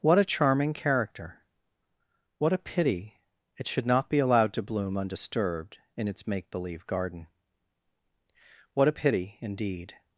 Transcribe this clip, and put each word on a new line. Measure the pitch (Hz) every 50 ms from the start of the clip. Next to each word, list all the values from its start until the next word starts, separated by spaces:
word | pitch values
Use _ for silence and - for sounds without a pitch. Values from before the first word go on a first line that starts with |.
What | - 151 170
a | 196 196
charming | - - - - 135 135 139 143 151 151
character! | - - 151 135 127 110 - _ - 90 82 - _ _ _ _ _ _ _ _ _ _ _ _ _ _ _ _ _ _ _ _ _
What | 147 160
a | 185
pity | - _ - - 175 165 143 98 87 98 107 _ _ _ _ _ _ _ _ _ -
it | -
should | - - 131 117
not | 120 127 131 135 _
be | 151
allowed | 143 135 127 123 117 110 104 -
to | 117 101
bloom | - 110 104 98 95 98
undisturbed | 98 95 95 95 - - - - 117 104 90 85 80 80 - - - _ _ _
in | - 110
its | 101 98 - -
make | 113 101 95 - _
believe | - 92 90 90 85 82 -
garden! | - 101 92 92 90 87 85 80 - _ _ _ _ _ _ _ _ _ _ _ _ _ _ _ _ _ _ _ _ _ _ - - - - - _ _
What | 139 139
a | 151
pity, | 147 - - 143 117 95 90 98 - _
indeed! | - 104 101 92 110 101 92 87 87 - - - _ _ _